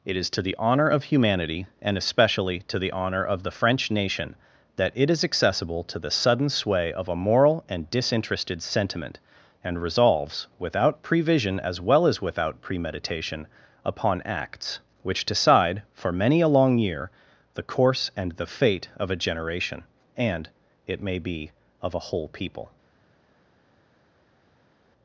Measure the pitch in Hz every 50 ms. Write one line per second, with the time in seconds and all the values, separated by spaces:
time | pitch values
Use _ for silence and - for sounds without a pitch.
0 | _ - 95 92 90 - - - 92 95 - - 110 117 127 143 151 156 - 143
1 | - - 151 139 120 107 98 90 85 78 80 87 92 - _ _ - 104 101 95
2 | - - - - 113 104 - - 95 92 90 87 - - - 95 92 92 - 92
3 | 92 95 92 95 92 - 101 90 92 90 - - - 117 127 131 - - 107 104
4 | 98 95 - - 82 - - _ _ _ _ _ _ _ _ - 95 92 - 117
5 | 139 147 170 147 - 156 - - 131 104 92 - 98 80 85 85 85 - - -
6 | - 76 - - - 123 120 120 139 147 - - - 107 98 90 85 82 - -
7 | 92 92 87 85 90 104 113 127 143 147 160 165 - - 95 87 80 - - 123
8 | 123 - 123 113 - - 101 - - - 92 80 - - - - 101 - - 87
9 | 73 60 - - _ _ _ - _ _ _ _ - 90 87 85 85 85 - 120
10 | 120 117 87 76 73 78 - - - _ _ _ 90 82 - 95 113 147 - _
11 | - - 170 170 160 156 165 147 107 98 92 95 - 90 90 85 87 98 135 156
12 | 175 156 113 - 98 87 - 87 82 80 - - - - 98 90 85 80 76 80
13 | - - 87 78 76 - - 78 76 - _ - - _ _ _ _ 101 - -
14 | - 107 92 87 - - 104 80 67 - - - - - - - _ _ _ _
15 | _ 95 92 - - - 104 - - 156 139 110 90 85 90 104 - _ _ -
16 | - 92 87 90 101 120 151 170 170 156 143 135 135 131 123 117 110 95 82 69
17 | 76 - _ _ _ _ _ _ _ _ _ - - - - - 127 131 131 -
18 | - - _ 104 95 90 80 - 90 - - - 143 117 98 85 - - - -
19 | 104 87 92 85 - 95 82 82 82 82 85 90 - - - - - _ _ _
20 | _ _ _ - 123 110 90 80 - - _ _ _ _ _ _ _ - 92 -
21 | 101 101 92 92 85 92 87 78 76 78 _ _ _ _ _ _ - 92 87 85
22 | - - - 87 78 73 - - 98 82 _ - 57 - _ _ _ _ _ _
23 | _ _ _ _ _ _ _ _ _ _ _ _ _ _ _ _ _ _ _ _
24 | _ _ _ _ _ _ _ _ _ _ _ _ _ _ _ _ _ _ _ _